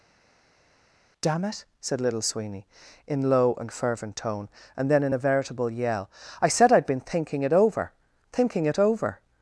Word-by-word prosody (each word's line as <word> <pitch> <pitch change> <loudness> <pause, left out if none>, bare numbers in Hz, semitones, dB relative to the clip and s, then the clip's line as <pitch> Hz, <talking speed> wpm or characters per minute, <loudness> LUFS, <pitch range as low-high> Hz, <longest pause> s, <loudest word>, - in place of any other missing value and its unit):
"Damn 165 +3 0
it!" 205 0 -7
said 140 -3 -4
Little 120 -3 -1
Sweeney 105 -3 -4 0.4
in 135 -3 -1
low 125 -2 +5
and 115 -1 -10
fervent 110 -4 -4
tone; 105 -4 -6 0.3
and 135 +2 -2
then 145 -1 +5
in 135 -1 +1
a 135 - 0
veritable 135 -2 0
yell: 115 -3 -3 0.3
"I - - +5
said 240 +9 +6
I'd 165 -10 +6
been 135 -3 -1
thinking 150 -1 -4
it 135 - +1
over! 200 +3 +4 0.4
Thinking 230 -10 0
it 150 +5 0
over! 215 +2 +2
135 Hz, 165 wpm, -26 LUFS, 115-165 Hz, 0.4 s, said